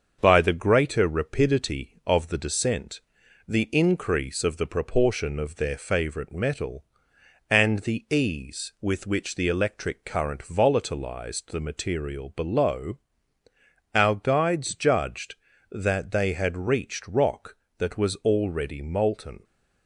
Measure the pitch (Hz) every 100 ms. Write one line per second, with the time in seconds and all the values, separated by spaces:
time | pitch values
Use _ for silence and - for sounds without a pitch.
0 | _ _ 95 90 87 85 101 120 139 -
1 | 90 78 76 - 139 139 - 71 60 _
2 | - 90 82 80 76 - 127 98 - -
3 | _ _ _ _ - 110 110 147 175 180
4 | - 78 69 - 87 76 80 85 - 123
5 | 123 - 73 73 76 - 73 71 - 92
6 | 80 76 69 80 127 143 67 64 _ _
7 | _ _ _ _ _ 107 107 107 107 113
8 | _ 147 123 76 67 - - _ 98 95
9 | 98 98 - - 87 87 104 - 90 -
10 | - 87 76 71 - 85 127 131 - 73
11 | 64 62 60 - - 85 78 73 - 85
12 | 71 69 67 - 82 123 123 64 71 117
13 | _ _ _ _ _ _ _ _ _ 107
14 | 104 104 - 139 165 170 135 - 147 113
15 | 67 - - - _ _ _ - 98 95
16 | 92 104 98 87 92 90 95 131 - -
17 | - 107 127 - - - _ _ 90 -
18 | 101 95 113 104 101 80 71 71 73 90
19 | 107 107 76 58 _ _ _ _